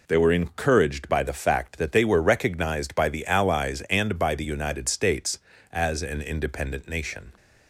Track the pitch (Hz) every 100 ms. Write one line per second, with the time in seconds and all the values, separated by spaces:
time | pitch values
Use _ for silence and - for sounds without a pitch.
0 | - 82 85 87 87 - 139 120 78 71
1 | - 73 69 67 - 67 - - 80 113
2 | 113 90 82 117 120 85 82 78 71 -
3 | 78 76 76 95 95 78 69 69 - 98
4 | 107 85 80 76 76 71 73 67 64 -
5 | 104 65 - - _ - _ 85 82 78
6 | 78 76 71 80 73 - 67 67 - 82
7 | 73 - 50 _ _ _